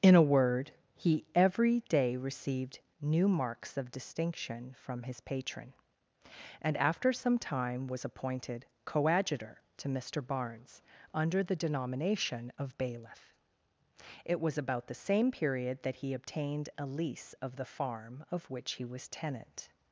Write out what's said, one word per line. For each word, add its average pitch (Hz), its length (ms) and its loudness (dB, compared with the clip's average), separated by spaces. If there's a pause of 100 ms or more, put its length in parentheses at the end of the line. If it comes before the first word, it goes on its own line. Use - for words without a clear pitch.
In 185 140 12
a 170 60 12
word, 135 500 4 (240)
he 156 300 2 (100)
every 233 520 4
day 127 300 2
received 131 640 -4 (200)
new 156 280 2
marks 135 500 -2
of 127 140 -6
distinction 131 840 -6
from 123 280 -8
his 123 180 -8
patron, 131 520 -8 (840)
and 151 180 0
after 170 360 2
some 247 240 2
time 127 480 -2
was 127 180 -4
appointed 127 640 -6 (180)
coadjutor 151 760 0 (180)
to - 120 -4
Mister 131 300 -4
Barnes 127 640 -6 (320)
under 165 300 2
the 185 120 0
denomination 131 1000 -2
of 135 220 -6
bailiff. 120 560 -6 (920)
It 175 160 -2
was 156 180 0
about 127 300 -4
the 127 60 -8
same 220 400 2
period 131 500 -2
that 131 160 -2
he 135 160 -4
obtained 147 640 -4
a 143 80 -6
lease 139 560 -6
of 131 140 -6
the 127 100 -6
farm 120 640 -6
of 175 220 -6
which 123 220 -6
he 123 120 -6
was 127 220 -10
tenant. - 640 -8 (220)